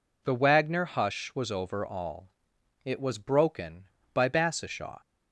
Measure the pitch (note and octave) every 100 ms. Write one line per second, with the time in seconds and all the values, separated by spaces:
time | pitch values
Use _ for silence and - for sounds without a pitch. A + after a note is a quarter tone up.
0 | _ _ - B2 C#3 D3+ D3+ E3+ F3+ -
1 | G2+ - - - A2 G2 F#2 G2+ G2+ G2
2 | E2+ E2+ F#2+ _ _ _ _ _ C3 B2+
3 | C3 G#2+ G#2 C#3 D#3+ - E2+ E2 F#2+ _
4 | _ - B2+ D#3+ E3 - - - - -
5 | _ _ _